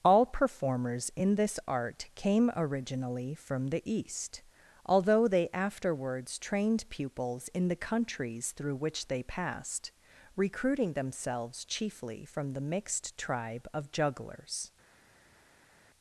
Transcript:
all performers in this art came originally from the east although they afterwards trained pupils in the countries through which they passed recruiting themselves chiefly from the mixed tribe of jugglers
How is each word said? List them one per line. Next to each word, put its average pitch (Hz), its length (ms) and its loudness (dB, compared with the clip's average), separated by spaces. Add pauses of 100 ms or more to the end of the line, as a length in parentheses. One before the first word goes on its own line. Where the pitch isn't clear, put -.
all 202 220 10
performers 123 880 0
in 196 200 4
this 214 320 2
art 120 480 -2
came 220 400 4
originally 131 800 -2
from 131 320 -2
the 147 180 0
east - 560 -4 (420)
although 214 440 6
they 185 260 4
afterwards 139 840 -2
trained 214 500 2
pupils 127 600 -4
in 180 180 2
the 175 80 2
countries 131 760 -2
through 143 260 -2
which 151 320 -4
they 127 120 0
passed - 680 -6 (440)
recruiting 202 580 2
themselves 123 720 -4
chiefly 120 600 -6
from 143 300 -6
the 135 80 -4
mixed - 560 -4
tribe 117 560 -4
of 147 180 -4
jugglers - 800 -4 (1300)